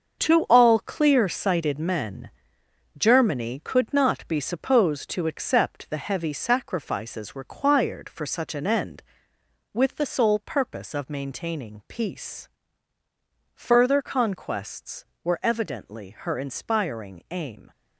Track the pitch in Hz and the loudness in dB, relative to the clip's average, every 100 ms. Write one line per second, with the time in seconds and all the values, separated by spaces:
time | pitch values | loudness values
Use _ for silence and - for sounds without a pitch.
0 | _ _ - 330 - 247 240 226 - - | _ _ 2 2 8 8 8 6 0 2
1 | 302 277 196 - 196 175 151 143 165 175 | 4 4 2 0 0 0 0 -2 -2 -2
2 | 110 95 90 _ _ _ _ _ _ 139 | -4 -8 -12 _ _ _ _ _ _ -2
3 | 214 262 226 131 117 135 - 254 233 285 | 4 6 4 0 -4 -6 0 0 2 2
4 | 262 147 - 156 - 180 - 262 180 147 | 2 0 -2 -4 -2 -8 2 4 4 0
5 | - - 160 - - 247 151 _ - 151 | -6 -4 -4 -4 0 2 2 _ -8 -8
6 | - 190 160 147 - - - - - 104 | -2 -2 -2 -4 -2 -2 0 -6 -2 -6
7 | 113 113 104 135 131 - 277 285 147 90 | -4 -10 -10 -12 -14 -2 2 4 2 -4
8 | - - 151 - 160 147 160 220 104 71 | -12 -10 -8 -6 -6 -4 -2 -2 -2 -10
9 | _ _ _ _ _ _ _ 214 262 - | _ _ _ _ _ _ _ 0 0 0
10 | 294 - 220 208 - 285 254 101 101 143 | -4 2 2 2 0 -2 -2 -6 -6 -6
11 | 139 143 139 - 165 160 113 107 _ - | -6 -6 -6 -8 -8 -6 -8 -14 _ -4
12 | 220 - - - - _ _ _ _ _ | -4 -4 -14 -14 -18 _ _ _ _ _
13 | _ _ _ _ _ _ - 240 247 277 | _ _ _ _ _ _ 2 4 4 2
14 | - 269 226 185 - 107 98 - - - | 0 0 0 -2 -6 -6 -6 -14 -16 -18
15 | _ _ 170 180 220 226 202 113 - 110 | _ _ -4 -2 -2 -2 -6 -8 -10 -12
16 | 98 - - 131 139 - - 220 180 113 | -12 -10 -6 -4 -6 -10 -4 -2 -2 -6
17 | 101 92 _ 180 143 107 - _ _ | -10 -14 _ -8 -8 -10 -20 _ _